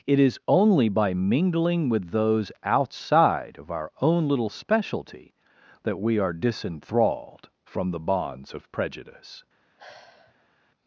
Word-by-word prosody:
It 140 0 +4
is 135 -3 +4
only 185 - +5
by 105 -2 +1
mingling 165 - +1
with 100 -7 -1
those 110 -2 +1
outside - - +2
of - - -18
our 80 0 -6
own 160 +2 +3
little 125 -6 0
specialty 215 - -4 0.5
that - - -3
we 110 +2 0
are 95 -4 0
disenthralled 85 -4 -2 0.2
from 90 - -4
the 85 - -6
bonds 80 -6 -4
of - - -14
prejudice. - - -8
110 Hz, 120 wpm, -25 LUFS, 95-150 Hz, 0.5 s, only